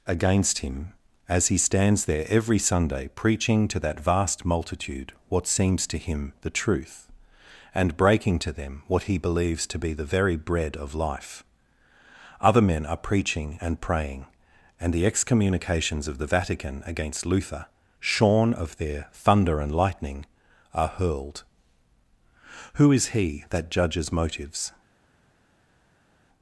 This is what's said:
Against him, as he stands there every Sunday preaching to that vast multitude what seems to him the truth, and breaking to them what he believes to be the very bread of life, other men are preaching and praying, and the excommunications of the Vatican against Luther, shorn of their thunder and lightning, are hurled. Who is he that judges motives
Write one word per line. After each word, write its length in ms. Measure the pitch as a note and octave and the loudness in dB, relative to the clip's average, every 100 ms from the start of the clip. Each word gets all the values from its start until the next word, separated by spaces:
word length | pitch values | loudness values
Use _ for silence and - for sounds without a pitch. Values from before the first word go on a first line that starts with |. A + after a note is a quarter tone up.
| - | -4
Against 520 | F2 F#2+ G2 F#2 - | 0 4 4 2 -2
him, 340 | C#2 C2 E2+ - _ _ - | -6 -8 -12 -16 _ _ 0
as 180 | - - | 0 2
he 100 | F#2+ | 2
stands 480 | - F#2+ G2+ G2+ | 2 4 4 4
there 200 | - D#2 D#2 | 2 -2 2
every 300 | A2 A2 G#2 | 0 4 0
Sunday 520 | - F2+ D#2+ C2+ C2+ | 2 2 0 -2 -8
preaching 540 | - A2 A2 - A2 G#2 | -2 0 0 2 2 2
to 120 | - | -2
that 200 | D2+ D2+ | -4 -2
vast 440 | D#2+ F#2 F#2+ - | 0 2 0 -2
multitude 720 | F2 E2+ D#2+ - - C2+ C2 - _ | 0 -2 -2 -10 -10 -10 -12 -18 _
what 160 | F2+ | -2
seems 400 | - - F#2+ F#2 - | 0 0 2 2 -2
to 100 | D#2+ | -6
him 360 | - D2 C#2+ _ | -6 -6 -6 _
the 80 | - | -8
truth, 640 | - - D#2+ - - - - _ _ - - - | -4 0 -2 -2 -20 -20 -20 _ _ -20 -20 -8
and 220 | - F#2 D#2 | 0 0 4
breaking 420 | F#2+ A2 - E2+ | 4 4 2 -2
to 140 | F2 | -2
them 300 | D2+ C#2 C#2 - | -8 -12 -12 -2
what 160 | F#2 | -2
he 140 | - F#2 | 0 -2
believes 500 | F2 E2+ F2 E2 - | 0 0 0 -2 -6
to 120 | D#2+ | -6
be 140 | E2 | -6
the 120 | D2+ | -6
very 320 | D2 F#2+ G2 E2 | -2 0 0 0
bread 400 | D#2 E2+ D#2 D2 | -2 -2 -2 -6
of 180 | D2 | -8
life, 480 | D#2 D#2 C#2 - - _ _ _ _ _ _ _ - - - | -4 -4 -6 -12 -20 _ _ _ _ _ _ _ -20 -20 2
other 200 | G2 A2 | 4 6
men 240 | G2+ D#2 | 4 2
are 120 | D2+ E2 | -2 -6
preaching 640 | - G2+ - - D2+ D2+ | 0 0 0 -4 -6 -6
and 200 | E2+ D#2+ | -6 -4
praying, 440 | - E2 C#2+ C2+ C#2 _ _ _ _ _ | -2 -2 -2 -8 -14 _ _ _ _ _
and 140 | F2 | -2
the 120 | E2 | 2
excommunications 1000 | F#2 - - A#2 G2 F2+ - E2 - D#2 C#2+ | 2 0 2 2 4 0 0 -2 -2 -4 -6
of 100 | C#2 | -6
the 100 | D2+ | 0
Vatican 540 | F2+ F2+ F2 C#2+ C2+ E2 | 0 0 -6 -6 -10 -8
against 400 | E2+ D#2 - F2 | -6 -6 -6 0
Luther, 400 | F#2+ - C#2 - _ _ _ | 0 0 -12 -12 _ _ _
shorn 540 | - - G#2+ G#2+ A2+ | -6 4 4 6 4
of 240 | A#2 E2 - | 0 -6 -6
their 320 | D#2+ D2 - | -6 -6 -10
thunder 460 | - - G#2 F2 D2+ | 0 4 6 4 2
and 140 | D2 | 0
lightning, 520 | D#2+ F#2+ - D2 C#2 - _ _ _ _ | 2 0 0 -10 -10 -14 _ _ _ _
are 140 | - D#2+ | -2 -2
hurled. 560 | - F2+ C#2+ C#2+ - _ _ _ _ _ _ _ _ _ _ - - - | -2 -2 -2 -8 -16 _ _ _ _ _ _ _ _ _ _ -20 -20 -12
Who 180 | - D3 | 4 6
is 160 | C3+ - | 6 2
he 320 | A#2 F2 D2 - | 0 0 -4 -4
that 200 | F2+ D#2+ | -6 -2
judges 400 | - F2 F2 D#2 | 0 0 0 -2
motives 640 | E2+ E2 - D2 - - _ _ _ _ _ _ _ _ _ _ _ _ _ _ _ _ _ | 0 0 -4 -10 -10 -10 _ _ _ _ _ _ _ _ _ _ _ _ _ _ _ _ _